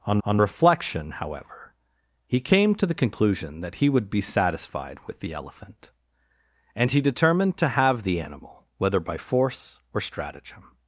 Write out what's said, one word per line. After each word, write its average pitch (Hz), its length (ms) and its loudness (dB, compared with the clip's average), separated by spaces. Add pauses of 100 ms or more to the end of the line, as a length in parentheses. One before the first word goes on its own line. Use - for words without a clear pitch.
On 104 180 2
on 104 160 2
reflection, 104 720 2
however, - 640 -12 (520)
he 127 140 0
came 202 340 4
to 196 120 0
the 165 80 -2
conclusion 90 680 0
that 90 140 -8
he 143 140 2
would 120 200 0
be 104 120 0
satisfied 80 840 -2
with - 140 -14
the 82 120 -8
elephant, - 580 -16 (840)
and 117 160 2
he 143 100 2
determined 165 560 2
to 147 120 2
have 131 340 2
the 90 160 0
animal 73 460 -12 (120)
whether 98 240 2
by 82 160 -6
force - 640 -2 (140)
or 107 80 0
stratagem. - 760 -12 (140)